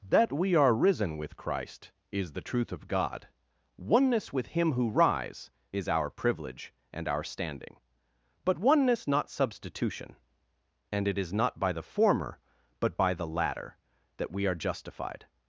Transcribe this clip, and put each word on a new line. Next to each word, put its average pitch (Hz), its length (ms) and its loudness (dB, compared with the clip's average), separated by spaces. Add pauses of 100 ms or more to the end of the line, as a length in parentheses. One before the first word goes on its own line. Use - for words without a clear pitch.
That 208 260 4
we 180 220 2
are 139 180 6
risen 110 440 2
with 76 200 -6
Christ - 540 -6 (200)
is 92 220 -4
the 90 80 -6
truth 123 300 -2
of - 160 -8
God. 85 400 -2 (500)
Oneness 226 560 2
with 131 140 0
Him 165 260 0
who 120 160 0
rise 101 640 0 (200)
is 98 160 -4
our 80 220 0
privilege 71 640 -4 (180)
and 80 160 -6
our 73 160 -2
standing. - 540 -8 (680)
But 180 160 2
oneness 254 480 2
not 143 220 0
substitution; - 880 -4 (760)
and 101 160 0
it 95 100 0
is 90 140 -2
not 107 280 0
by 95 120 2
the 82 120 -4
former, 120 560 0 (400)
but 104 180 0
by 92 180 2
the 85 140 -4
latter, 78 500 -4 (400)
that - 140 -4
we 98 160 -2
are 92 80 0
justified. 73 680 -6 (220)